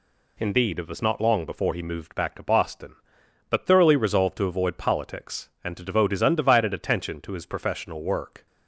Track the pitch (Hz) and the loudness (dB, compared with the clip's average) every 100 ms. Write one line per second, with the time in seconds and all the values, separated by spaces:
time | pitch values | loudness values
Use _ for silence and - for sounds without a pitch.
0 | _ _ _ _ 104 98 117 87 82 80 | _ _ _ _ -4 -2 -4 -6 -8 -4
1 | 110 107 110 104 80 - 92 82 85 85 | -4 0 0 0 -4 -4 -4 -2 -6 -8
2 | 80 - 82 - 80 95 87 - - - | -6 -6 -6 -6 0 0 0 -6 -18 -18
3 | _ _ _ _ _ - - 185 165 147 | _ _ _ _ _ -4 4 6 6 6
4 | 110 98 92 - 95 87 90 - - 82 | 4 4 2 2 -2 2 -2 0 -2 -2
5 | 69 - - - - _ 90 87 90 101 | -4 -12 -10 -14 -14 _ -10 -8 -2 2
6 | 101 95 117 160 131 120 107 92 - 107 | 2 2 2 2 4 4 4 -4 -2 -2
7 | - 78 - 92 - 92 107 85 - 80 | -2 -8 -8 -8 -6 -4 -4 -4 -8 -6
8 | 85 92 69 - _ _ | -2 -2 -4 -18 _ _